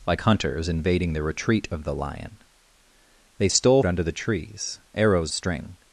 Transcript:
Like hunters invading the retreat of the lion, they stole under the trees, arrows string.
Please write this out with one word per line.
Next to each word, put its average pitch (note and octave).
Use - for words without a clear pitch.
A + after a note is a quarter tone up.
Like F2
hunters D#2+
invading F2
the D#2
retreat G2+
of D#2+
the D2+
lion, -
they G2
stole B2+
under F2
the D#2+
trees, -
arrows F#2
string. -